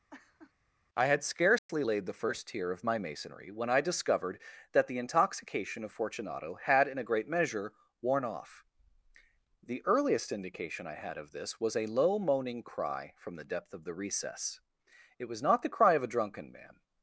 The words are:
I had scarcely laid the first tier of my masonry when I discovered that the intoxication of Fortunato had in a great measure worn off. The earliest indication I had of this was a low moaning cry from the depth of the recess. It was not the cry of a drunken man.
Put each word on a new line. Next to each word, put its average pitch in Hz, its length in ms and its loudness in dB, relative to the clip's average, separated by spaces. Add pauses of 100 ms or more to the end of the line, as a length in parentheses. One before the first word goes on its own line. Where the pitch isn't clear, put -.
(920)
I 127 120 4
had 143 180 2
scarcely - 640 2
laid 104 240 2
the 101 80 -6
first - 320 -4
tier 90 240 -4
of 90 120 -6
my 113 140 2
masonry 85 540 -8
when 117 180 -4
I 131 100 6
discovered 101 640 0 (300)
that 135 160 6
the 127 100 -4
intoxication 123 880 0
of 107 80 -10
Fortunato 92 640 -6
had 139 320 4
in 135 100 -6
a 127 60 -4
great 110 240 0
measure 123 460 -2 (280)
worn 131 240 2
off. - 380 -8 (960)
The 123 240 -8
earliest 240 460 2
indication 92 560 -6
I 76 80 -8
had 82 220 -8
of 76 140 -10
this - 280 -8
was 110 160 0
a 110 100 0
low 139 320 2
moaning 135 460 0
cry 73 560 -6
from - 160 -10
the 78 100 -10
depth 87 280 -6
of 87 100 -14
the 85 100 -8
recess. 90 680 -6 (580)
It 127 60 -6
was 113 180 -8
not 190 180 6
the - 80 -4
cry 196 240 8
of 143 100 4
a 120 60 -4
drunken 101 420 -2
man. - 280 -20 (240)